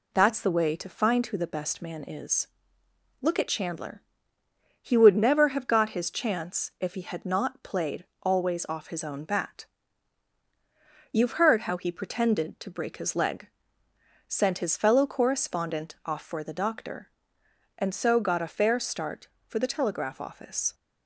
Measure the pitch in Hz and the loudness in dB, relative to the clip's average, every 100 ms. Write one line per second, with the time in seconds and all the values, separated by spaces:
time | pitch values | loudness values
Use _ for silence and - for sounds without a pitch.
0 | _ 190 208 226 202 170 160 160 185 - | _ 4 4 4 -2 0 0 -2 -10 -2
1 | 220 247 240 175 170 156 - - 165 160 | 2 2 0 -4 -4 -4 -6 -8 -8 -10
2 | - 151 147 - - _ _ _ _ _ | -10 -10 -4 -4 -4 _ _ _ _ _
3 | _ _ 269 330 - - 180 165 - - | _ _ -2 0 -2 -2 -4 -6 -10 -12
4 | _ _ _ _ _ _ _ _ - 240 | _ _ _ _ _ _ _ _ 2 10
5 | 226 180 226 294 294 269 - 226 214 180 | 10 10 4 4 4 2 0 2 2 -2
6 | 170 - 233 180 170 - - _ 180 196 | -6 -6 -4 -6 -6 -8 -8 _ -6 -6
7 | - 175 185 185 233 - - 190 156 156 | -8 -8 -2 -2 -2 -8 -6 -4 -2 -6
8 | - _ 185 185 180 175 - 160 - 165 | -12 _ 0 0 0 -4 -6 -8 -8 -8
9 | 156 139 160 202 - - - _ _ _ | -8 -8 -4 -4 -4 -14 -20 _ _ _
10 | _ _ _ _ _ _ _ _ _ _ | _ _ _ _ _ _ _ _ _ _
11 | _ 220 240 - 330 220 - 180 175 - | _ 0 2 4 6 6 0 -2 -4 -4
12 | 190 - 233 202 156 - - 175 - - | -8 0 2 2 -2 -8 -12 -8 -8 -6
13 | 170 170 127 - - _ _ _ _ _ | -4 0 0 -2 -14 _ _ _ _ _
14 | _ _ _ - 196 180 165 - 214 247 | _ _ _ 0 0 0 -4 2 4 4
15 | 277 - 247 269 - 175 165 160 160 - | 2 0 0 0 -4 -4 -4 -6 -8 -10
16 | - 156 - 160 151 160 208 220 - - | -8 -8 -6 -8 -6 -4 -4 -4 -10 -12
17 | - _ _ _ _ _ _ - 190 - | -14 _ _ _ _ _ _ -4 -4 0
18 | 233 233 196 175 165 - 214 247 - - | 2 2 2 -2 -4 0 2 2 -4 -6
19 | 151 - - _ _ 220 254 - 240 - | -6 -8 -18 _ _ -4 -4 0 -2 -2
20 | 135 - - - - - - - _ _ | -6 -6 -12 -12 -12 -6 -6 -8 _ _